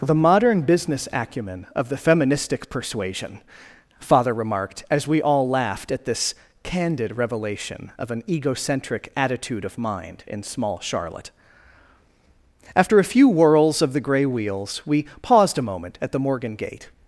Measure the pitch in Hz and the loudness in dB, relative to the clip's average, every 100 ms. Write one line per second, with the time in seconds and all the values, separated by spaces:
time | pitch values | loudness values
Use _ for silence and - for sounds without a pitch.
0 | 135 156 160 196 240 202 143 170 - 139 | 2 4 6 6 4 2 4 2 2 -6
1 | - - 117 135 101 92 90 - 127 139 | -4 -6 -6 -8 -8 -12 -8 -6 -4 -2
2 | - 165 135 143 - 139 - 131 - 113 | 2 4 4 0 -2 -6 -4 -8 -6 -6
3 | 95 95 104 101 _ - - - _ _ | -6 -6 -10 -14 _ -20 -20 -20 _ _
4 | - 139 120 113 110 101 98 - - 147 | 2 4 4 -2 -2 -2 -4 -10 -4 -2
5 | 139 156 147 143 127 131 117 95 - 135 | 0 0 2 0 2 0 -2 -6 -6 -6
6 | - 113 - - _ _ - 180 170 147 | -4 -4 -4 -8 _ _ -6 -4 -2 -2
7 | 110 110 117 117 107 101 - - 101 - | -4 -4 -4 -4 -6 -8 -10 -12 -14 -12
8 | 117 117 151 165 135 - - 135 - 113 | -8 -6 -4 -4 -2 -4 -4 -4 -4 -8
9 | - - 135 123 - 110 95 - 113 98 | -6 -4 -2 -4 -6 -6 -6 -6 -6 -6
10 | 85 90 - 107 - - 107 87 - 101 | -10 -18 -12 -12 -8 -6 -6 -6 -6 -6
11 | 85 - - _ _ _ _ _ _ _ | -6 -12 -16 _ _ _ _ _ _ _
12 | _ _ _ _ _ _ - - 185 214 | _ _ _ _ _ _ 0 2 6 4
13 | 180 240 277 165 160 156 156 143 147 135 | 6 6 6 8 6 8 4 2 0 0
14 | 123 135 139 123 104 98 101 - - 147 | 0 0 2 0 -2 -4 -6 -10 -2 -2
15 | 147 - - 240 196 - 117 92 90 - | -2 -16 4 6 6 0 -4 -6 -10 -8
16 | 131 139 135 131 117 107 - 104 - _ | -4 -2 -2 -2 -6 -8 -10 -10 -18 _